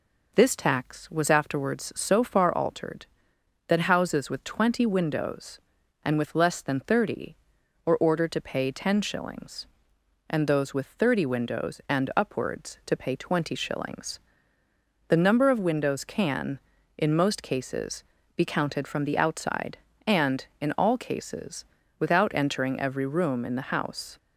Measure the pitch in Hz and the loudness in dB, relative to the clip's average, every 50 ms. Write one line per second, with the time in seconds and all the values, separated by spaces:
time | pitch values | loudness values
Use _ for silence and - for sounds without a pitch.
0 | _ _ _ _ _ _ _ - 240 269 - - - 156 135 127 - _ - - | _ _ _ _ _ _ _ 4 6 6 4 0 2 2 2 2 -2 _ -18 -20
1 | - - 165 156 151 - 156 151 151 - - 147 139 139 139 - - - - - | -16 -6 -4 -2 4 4 4 4 4 2 -4 -4 -2 -4 -4 -6 -8 -10 -8 -8
2 | - - 190 220 247 - - 202 180 170 - - 139 - _ - - - - - | 0 2 4 2 2 2 2 4 4 4 2 0 -2 -2 _ -8 -12 -10 -12 -14
3 | - _ _ _ _ _ _ _ _ _ _ _ _ - 170 165 170 - 180 180 | -16 _ _ _ _ _ _ _ _ _ _ _ _ 2 2 2 4 4 4 4
4 | 180 170 - 147 127 - 139 135 _ - - - 214 240 233 - 240 220 190 185 | 4 2 0 -2 -2 -2 -8 -8 _ -10 -2 2 2 2 2 2 0 2 2 2
5 | 175 156 135 - - - - - - - - - _ _ _ _ _ _ _ _ | 0 0 0 -2 -2 -4 -6 -8 -14 -18 -20 -20 _ _ _ _ _ _ _ _
6 | _ 151 156 151 151 - - 160 170 175 - - - - 135 135 - - 220 240 | _ 0 0 0 0 0 2 2 2 2 2 -2 -4 -4 -4 -4 0 2 2 2
7 | 226 160 - - - - - _ _ _ _ _ _ _ _ _ _ 165 170 - | 2 0 -4 -8 -10 -14 -16 _ _ _ _ _ _ _ _ _ _ 0 2 4
8 | - 160 156 151 165 165 - 160 - - - 135 131 131 131 - - 190 202 208 | 4 4 4 2 0 -2 -2 -6 -6 -4 -4 -2 -2 -2 -4 -2 0 2 2 2
9 | 196 - - - - - - - - - - - - - _ _ _ _ _ _ | 0 -2 -6 -8 -8 -10 -12 -12 -14 -14 -14 -16 -16 -16 _ _ _ _ _ _
10 | _ _ _ _ _ _ - 156 151 143 147 143 139 - - 139 131 - _ _ | _ _ _ _ _ _ -2 0 2 2 2 2 2 0 -4 -6 -6 -6 _ _
11 | 220 240 247 208 160 127 123 120 120 117 120 - - - - - _ - 143 135 | 2 4 4 2 2 0 0 -2 -2 -2 -4 -4 -4 -6 -8 -10 _ -2 0 0
12 | 135 - - - 208 _ - - 107 76 - - - - - _ _ - 156 - | 0 2 2 0 0 _ -2 -4 -4 -4 -6 -8 -12 -16 -18 _ _ -4 -4 -4
13 | - 135 131 - - - 180 175 156 - 131 - - - - - - - - - | -2 -6 -6 -6 -4 -2 -2 -2 -2 -4 -6 -6 -6 -6 -6 -6 -6 -8 -10 -12
14 | - - - - _ _ _ _ _ _ _ _ _ _ _ _ _ _ _ _ | -12 -14 -14 -14 _ _ _ _ _ _ _ _ _ _ _ _ _ _ _ _
15 | _ _ 170 165 175 196 220 240 269 269 262 220 190 170 156 151 147 143 139 139 | _ _ 4 4 6 4 4 6 4 4 4 2 2 0 0 2 0 0 -2 -2
16 | - - - - 202 147 131 - - 139 139 - _ _ _ _ _ _ _ - | -6 -6 -2 -2 0 0 0 -2 -4 -6 -6 -8 _ _ _ _ _ _ _ -2
17 | 160 151 151 160 180 208 208 - - - 143 131 127 - - 60 50 - - - | 0 2 4 4 2 2 0 -4 -4 -4 -4 -4 -2 -4 -6 -6 -6 -6 -10 -12
18 | _ _ _ _ _ _ _ - 170 - - 170 147 147 - 147 143 - - 151 | _ _ _ _ _ _ _ -2 -2 0 2 0 0 0 -2 -4 -6 -2 -4 -2
19 | 143 143 147 - 160 160 156 - - - - - - - - - _ _ _ _ | -2 0 2 2 2 0 0 -4 -6 -4 -4 -4 -6 -8 -10 -14 _ _ _ _
20 | _ - 214 170 147 135 131 135 - _ _ _ 151 151 - - 190 214 247 240 | _ 2 2 4 4 2 0 -2 -6 _ _ _ -4 -4 0 2 2 2 2 0
21 | - - 139 131 - - - - 80 - - - - _ _ _ _ _ _ _ | -2 -6 -6 -6 -6 -8 -10 -10 -10 -12 -14 -16 -18 _ _ _ _ _ _ _
22 | 156 156 170 180 208 - - 147 143 143 - - 131 131 131 - - 135 131 139 | 0 2 4 4 4 2 2 0 0 0 0 -2 -2 -2 -2 -2 -4 -4 -2 -4
23 | 135 135 143 175 185 147 131 123 120 117 123 127 - - 180 151 - - - - | -4 -2 0 0 0 0 0 -2 -4 -4 -4 -6 -4 -4 -4 -4 -4 -4 -8 -10
24 | - - - _ _ _ _ | -12 -12 -18 _ _ _ _